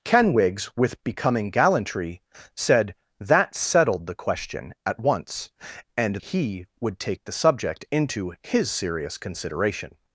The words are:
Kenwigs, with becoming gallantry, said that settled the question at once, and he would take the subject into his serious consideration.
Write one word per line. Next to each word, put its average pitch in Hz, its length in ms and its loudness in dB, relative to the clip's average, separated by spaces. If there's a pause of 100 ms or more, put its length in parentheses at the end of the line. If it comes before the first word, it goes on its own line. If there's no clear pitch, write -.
Kenwigs, 113 720 4
with - 280 0
becoming 117 460 0
gallantry, 104 720 0 (340)
said 110 400 2 (240)
that 156 360 2
settled 101 520 2
the 90 80 -8
question - 580 -6 (120)
at - 140 -2
once, 113 520 -2 (440)
and 104 260 0
he 104 460 -4 (140)
would 110 180 -4
take - 260 -6
the 87 80 -12
subject 113 580 0
into 113 520 -2
his 214 280 -2
serious 82 460 -6
consideration. 87 760 -6 (200)